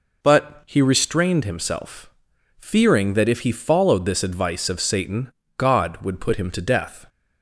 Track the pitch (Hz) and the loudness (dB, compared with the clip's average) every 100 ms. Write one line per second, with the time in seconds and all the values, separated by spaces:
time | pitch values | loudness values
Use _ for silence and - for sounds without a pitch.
0 | _ _ 147 147 - - _ 143 131 131 | _ _ 4 4 2 -20 _ 2 4 2
1 | - 156 180 175 98 85 - 87 - - | 0 0 0 0 -2 -6 -6 -6 -8 -18
2 | - _ _ _ _ _ - 214 226 131 | -20 _ _ _ _ _ -2 2 4 4
3 | 98 101 107 120 127 110 - 165 190 104 | 2 2 2 0 -2 -4 0 2 4 2
4 | 92 90 95 90 90 87 - 90 - 101 | 0 -2 -4 -4 -4 -4 -6 -4 -2 -4
5 | 87 104 131 _ _ - 131 123 85 82 | -4 -6 -8 _ _ -4 0 2 0 -6
6 | 95 92 - - 92 - 87 120 - - | -8 -6 -4 -4 -4 -6 -2 -2 -4 -16
7 | - _ _ _ | -20 _ _ _